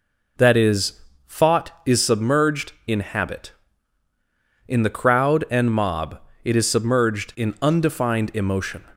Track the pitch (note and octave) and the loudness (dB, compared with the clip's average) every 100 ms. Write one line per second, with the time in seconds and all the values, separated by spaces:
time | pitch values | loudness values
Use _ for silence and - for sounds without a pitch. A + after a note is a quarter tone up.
0 | _ _ _ - B2 A#2 A2 G2+ - - | _ _ _ 2 4 6 4 2 -2 -10
1 | - _ _ - D#3+ E3+ - - - A#2 | -20 _ _ 0 2 2 -2 -8 -2 0
2 | - A2 A2+ D3 D3+ D3 - - - G#2+ | 2 0 2 2 0 -2 -10 -14 -6 -4
3 | G2+ A2 F#2 - - _ _ _ _ _ | -4 -4 -4 -8 -16 _ _ _ _ _
4 | _ _ _ _ _ _ - B2 G#2+ - | _ _ _ _ _ _ -4 0 0 0
5 | B2+ B2 C#3 D#3 - B2 A#2+ A2 G2+ D#2+ | 2 2 2 0 0 0 0 0 -2 -2
6 | D#2 C#2+ - - - A#2 A2+ A#2 A2+ B2+ | -6 -10 -20 -10 -2 0 0 -2 0 0
7 | A#2 G#2 - - A2 - D3 E3 D#3+ - | 0 -2 -10 -6 -6 -2 0 2 0 -2
8 | B2 A2+ G#2+ G#2+ G2 F#2+ - F2+ - | -2 -2 -2 -2 -2 -2 -4 -12 -20